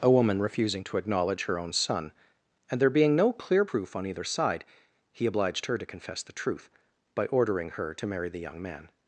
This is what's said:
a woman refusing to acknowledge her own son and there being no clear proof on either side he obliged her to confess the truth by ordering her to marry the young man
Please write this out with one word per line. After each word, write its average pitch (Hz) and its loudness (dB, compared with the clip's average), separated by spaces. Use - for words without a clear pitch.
a 127 6
woman 113 6
refusing 101 -2
to - -2
acknowledge 92 0
her 87 -2
own 85 -6
son 80 -2
and 127 0
there 135 6
being 151 6
no 202 4
clear 202 0
proof 104 -4
on 95 -4
either 87 -6
side 113 -2
he 120 -2
obliged 101 0
her 123 -2
to 98 -6
confess - -10
the - -16
truth - -6
by 107 -2
ordering 101 0
her 80 -6
to - -8
marry 90 -4
the 87 -8
young 82 -10
man 82 -12